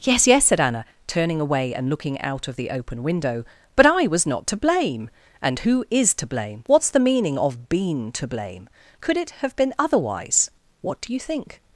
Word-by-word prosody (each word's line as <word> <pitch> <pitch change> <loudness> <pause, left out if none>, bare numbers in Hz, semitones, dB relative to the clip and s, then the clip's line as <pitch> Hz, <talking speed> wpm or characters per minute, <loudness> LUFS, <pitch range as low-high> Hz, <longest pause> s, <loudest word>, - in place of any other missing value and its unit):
"Yes, 250 -2 +6
yes," 265 +2 +7
said 190 -8 +6
Anna, 120 -7 +1 0.2
turning 165 -1 -1
away 135 -4 -1
and 130 0 -4
looking 145 -2 -5
out 135 0 -5
of 135 - -9
the 125 -1 -7
open 125 -2 -8
window. 135 -8 -3 0.3
"But 270 - +9
I 320 +1 +6
was 170 -4 +2
not - - -4
to 210 - -1
blame. 220 - -1 0.3
And 130 -1 -1
who 245 +1 +1
is 245 -4 +5
to - - -5
blame? 110 -3 -8
What's 305 +2 +5
the 280 - +3
meaning 250 - +1
of 120 -4 -3
been 160 - -2
to 140 - -5
blame? 100 -6 -10 0.3
Could 330 0 -1
it 345 -1 -4
have 270 -2 -4
been 265 -1 0
otherwise? 295 +3 +2 0.3
What - - -7
do 240 - -8
you 260 - -3
think? 310 +1 -8
165 Hz, 205 wpm, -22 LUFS, -, 0.3 s, But